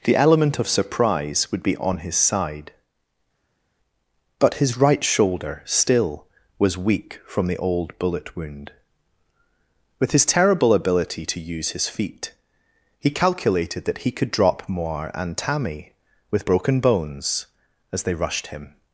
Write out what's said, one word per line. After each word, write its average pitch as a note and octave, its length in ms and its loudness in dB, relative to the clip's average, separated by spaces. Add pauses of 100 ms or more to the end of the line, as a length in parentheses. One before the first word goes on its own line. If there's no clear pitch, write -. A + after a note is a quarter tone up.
The A#2+ 120 2
element D3+ 420 4
of A#2 100 -2
surprise F2 840 0
would F#2 100 -4
be - 160 0
on F#2 200 -2
his E2 180 -8
side, D2+ 560 -2 (1700)
but D3 160 4
his B2+ 220 0
right C#3+ 260 4
shoulder F2 600 0
still G#2 640 0 (320)
was G2 180 2
weak F#2 520 -2
from F#2+ 180 -2
the F2+ 120 -2
old F2 420 -4
bullet F2 360 -4
wound. D2 360 -10 (1300)
With C3 120 0
his C#3 140 4
terrible F3 480 4
ability F2+ 520 0
to - 140 -6
use D#2+ 320 -6
his - 160 -6
feet - 460 -8 (680)
he C#3+ 120 0
calculated A2+ 720 0
that - 160 -4
he B2 120 -2
could A#2+ 200 -4
drop - 360 2
Moir D#2+ 460 -4
and F2 240 -6
Tammy G#2 540 -6 (400)
with G#2 160 -2
broken A#2 340 2
bones E2 680 -2 (440)
as F#2+ 120 -4
they F#2+ 100 -2
rushed D#2+ 340 -4
him. D2 280 -14 (180)